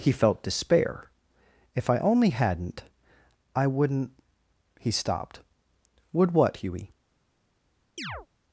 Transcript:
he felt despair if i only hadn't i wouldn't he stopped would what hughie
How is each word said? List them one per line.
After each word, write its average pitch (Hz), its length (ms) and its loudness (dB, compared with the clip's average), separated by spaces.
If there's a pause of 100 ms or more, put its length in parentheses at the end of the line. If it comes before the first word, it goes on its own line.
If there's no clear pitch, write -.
he 143 100 4
felt 110 300 2
despair - 720 -2 (640)
if - 120 -2
i 123 120 2
only 226 320 2
hadn't 92 520 -2 (720)
i 135 120 0
wouldn't 135 440 -2 (680)
he 123 100 -2
stopped - 520 -4 (720)
would 175 200 2
what 151 260 4
hughie 92 360 -8 (1600)